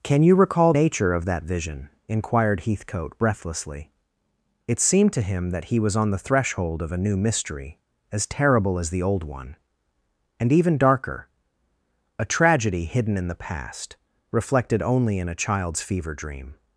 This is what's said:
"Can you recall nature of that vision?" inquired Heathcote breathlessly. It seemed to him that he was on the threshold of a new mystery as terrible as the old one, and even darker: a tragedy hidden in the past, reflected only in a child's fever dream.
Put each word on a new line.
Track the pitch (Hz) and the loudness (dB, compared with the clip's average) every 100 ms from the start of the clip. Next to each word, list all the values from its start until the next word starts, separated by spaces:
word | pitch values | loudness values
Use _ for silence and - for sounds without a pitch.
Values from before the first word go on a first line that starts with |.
"Can | - 143 | 2 4
you | 165 | 6
recall | 185 185 170 165 | 6 4 4 4
nature | 143 156 - 95 | 4 2 2 0
of | 87 | 2
that | 85 85 | 0 -4
vision?" | 82 90 82 71 71 _ - | -2 -4 -4 -10 -14 _ -6
inquired | 110 - 117 110 98 | -4 0 0 2 0
Heathcote | - 101 - 92 76 - | -2 -4 -6 -8 -8 -2
breathlessly. | 110 104 85 80 78 73 73 _ _ _ _ _ _ _ | -2 0 -6 -8 -8 -12 -14 _ _ _ _ _ _ _
It | - 120 | -6 -2
seemed | - 185 208 | 2 4 4
to | - | 2
him | 98 92 87 | -2 -2 -2
that | 87 | -4
he | - 120 | -2 0
was | 107 107 | 2 2
on | 107 | 0
the | 98 | -2
threshold | - 135 127 - 85 80 | 0 0 0 -4 -4 -4
of | 82 | -4
a | 87 | -2
new | 101 95 | 0 0
mystery | 110 110 - 71 67 - _ _ _ | 0 -2 -6 -10 -12 -18 _ _ _
as | 107 - | -6 -6
terrible | - 143 123 98 90 | 0 2 4 2 -2
as | 82 | -2
the | 90 | -2
old | 90 98 | 0 -2
one, | 78 67 65 71 _ _ _ _ _ _ _ _ | -4 -12 -14 -18 _ _ _ _ _ _ _ _
and | 120 | 2
even | 156 175 147 | 4 4 4
darker: | 131 131 - 65 - _ _ _ _ _ _ _ _ - | 4 2 -2 -10 -14 _ _ _ _ _ _ _ _ -8
a | |
tragedy | - - 165 156 107 90 | -4 2 4 4 2 -2
hidden | 82 127 110 98 | -2 -2 -2 -2
in | 87 | -4
the | |
past, | 85 - 78 60 - - - _ _ _ | -6 -8 -8 -10 -14 -16 -18 _ _ _
reflected | 117 - 131 - 110 | -2 2 0 2 0
only | 82 127 117 98 | 2 2 2 0
in | 87 | -4
a | |
child's | 82 - 98 87 80 | -4 -2 -2 -2 -6
fever | - 92 80 | -4 -4 -4
dream. | 69 76 69 65 - _ | -8 -10 -10 -14 -20 _